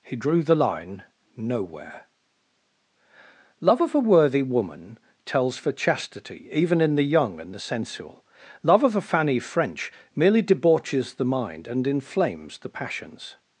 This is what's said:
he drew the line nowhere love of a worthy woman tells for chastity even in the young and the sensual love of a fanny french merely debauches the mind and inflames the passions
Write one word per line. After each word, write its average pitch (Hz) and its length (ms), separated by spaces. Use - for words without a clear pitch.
he - 140
drew 147 280
the 160 120
line 95 480
nowhere 95 720
love 233 220
of 339 120
a 302 60
worthy 156 440
woman 104 540
tells 127 320
for - 140
chastity - 800
even 165 300
in 156 140
the 143 80
young 143 360
and 85 140
the 101 60
sensual - 680
love 196 200
of 240 120
a 202 60
fanny 156 360
french - 560
merely 202 260
debauches 151 720
the 131 120
mind 107 420
and 127 180
inflames 135 720
the - 120
passions - 680